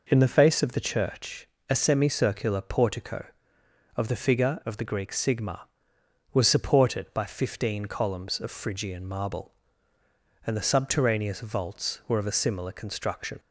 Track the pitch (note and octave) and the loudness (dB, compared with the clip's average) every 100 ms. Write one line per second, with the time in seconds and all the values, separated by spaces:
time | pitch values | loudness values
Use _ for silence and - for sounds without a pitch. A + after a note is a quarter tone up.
0 | - C3+ C3 - D3+ - B2+ - - A2+ | 4 6 6 8 6 6 -2 -2 -2 -2
1 | F2+ - - - - _ - - - C#3 | -2 -6 -14 -14 -18 _ -2 0 2 4
2 | C#3+ - A2+ G2 A#2 G2 - - A#2 - | 2 2 0 2 -2 -2 -2 2 2 0
3 | - - - _ _ _ _ _ _ - | -8 -12 -12 _ _ _ _ _ _ -4
4 | A2+ A#2+ - B2 B2+ D#3+ - G#2 A2+ G2+ | -2 0 2 2 2 0 -8 -8 -4 -4
5 | G2 - - A#2 G#2 E2+ - _ _ _ | -4 -4 -2 -2 -4 -8 -14 _ _ _
6 | _ _ _ C3+ A#2+ C#3+ - C#3 B2+ - | _ _ _ 2 4 2 4 4 4 0
7 | - - G2+ - B2+ - A#2 G#2 G2+ - | -6 -6 -6 -4 -4 -2 -4 -2 -6 -2
8 | G#2+ F#2 F#2+ - - - A#2 F#2+ G#2 F2+ | -2 -2 -6 -6 -6 -6 -8 -6 -6 -8
9 | F#2 F#2+ G2 E2+ - _ _ _ _ _ | -6 -4 -4 -6 -10 _ _ _ _ _
10 | _ _ _ _ - G#2+ - C#3 C3+ - | _ _ _ _ -4 -2 2 0 2 2
11 | B2 A2 G#2 G2 A2 G#2+ F2+ - - - | 2 2 -2 -6 -4 -4 -4 -6 -8 -8
12 | - A2+ G#2 - B2+ F#2+ F2+ - G#2+ - | -2 -2 0 0 -2 -2 -6 -8 -10 -4
13 | G#2+ - - - _ | -6 -6 -10 -12 _